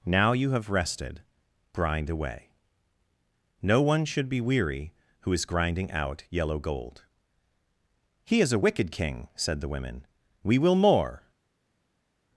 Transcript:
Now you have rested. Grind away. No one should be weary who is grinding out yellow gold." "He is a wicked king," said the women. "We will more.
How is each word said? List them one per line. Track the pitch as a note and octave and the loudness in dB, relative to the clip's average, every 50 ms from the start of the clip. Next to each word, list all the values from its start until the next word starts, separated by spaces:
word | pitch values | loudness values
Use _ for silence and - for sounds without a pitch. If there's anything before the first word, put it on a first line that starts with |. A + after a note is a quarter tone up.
| _ | _
Now | F2+ F2+ F#2+ G#2 A2+ B2 | 2 2 4 4 4 2
you | B2+ C3+ C#3 | 2 0 0
have | C3 A#2+ G#2 G2+ | 0 -2 -2 0
rested. | G2 F#2 F2 - - - - - C#2+ D2 - _ _ _ _ _ _ _ _ _ - | 0 0 0 0 -4 -8 -8 -10 -10 -14 -18 _ _ _ _ _ _ _ _ _ -4
Grind | F2+ E2+ D#2 D#2 D#2 D2+ D2 | -2 0 0 0 -2 -2 -4
away. | E2 D#2 D2+ C2+ A1+ - - _ _ _ _ _ _ _ _ _ _ _ _ _ _ _ _ _ _ _ _ _ _ _ | -4 -4 -4 -6 -6 -10 -16 _ _ _ _ _ _ _ _ _ _ _ _ _ _ _ _ _ _ _ _ _ _ _
No | - F#2 A2 B2+ C#3+ | 0 2 4 4 4
one | D3 D3+ D#3 D#3+ | 4 2 2 0
should | D3+ - D3+ C#3 B2+ | -2 -2 -4 -4 -2
be | C3+ B2+ | -4 -2
weary | A2+ A#2+ C3+ B2+ F#2+ D2+ C2+ C#2 D2 E2 _ _ _ _ _ _ | 0 0 2 2 0 0 -2 -6 -8 -12 _ _ _ _ _ _
who | - G2 F#2 | -2 0 0
is | E2 - | 0 0
grinding | - F2 F2 E2+ E2+ E2+ F2+ F#2+ - | -2 0 0 2 2 0 -2 -4 -4
out | - D#2 D2 C2+ C#2+ - - _ | -4 -4 -4 -4 -6 -10 -12 _
yellow | E2+ F2 D#2+ D2+ D#2 | -4 -2 -2 0 -2
gold." | D2+ C#2+ D#2+ D2 B1+ A#1 A#1+ - - - _ _ _ _ _ _ _ _ _ _ _ _ _ _ _ _ _ _ _ _ _ _ _ _ | -4 -4 -4 -6 -6 -8 -12 -16 -20 -20 _ _ _ _ _ _ _ _ _ _ _ _ _ _ _ _ _ _ _ _ _ _ _ _
"He | - A3+ A#3 | 0 2 2
is | F#3+ B2+ | 4 4
a | B2 G2+ F#2+ | 4 2 2
wicked | G#3+ G#3+ - G#2+ D#2 - | 2 2 0 -4 -4 -4
king," | - F2 D2+ C2 A#1 A#1 - _ | -4 -4 -4 -4 -8 -12 -16 _
said | - - - D#2+ D2 | -6 -4 -4 -4 -4
the | C#2+ | -4
women. | C#2 C#2+ C2+ B1+ B1 A#1 B1 - _ _ _ _ _ _ _ | -6 -6 -6 -6 -8 -12 -14 -16 _ _ _ _ _ _ _
"We | - F#2+ A#2 | 0 2 2
will | C3 D3+ F3+ F#3 | 4 4 4 4
more. | F#3+ G3 G#3 E3 G#2+ D2 B1 A#1+ - _ _ _ _ _ _ _ _ _ _ _ _ _ _ _ _ _ _ _ _ _ _ _ | 6 6 6 4 4 2 -2 -8 -14 _ _ _ _ _ _ _ _ _ _ _ _ _ _ _ _ _ _ _ _ _ _ _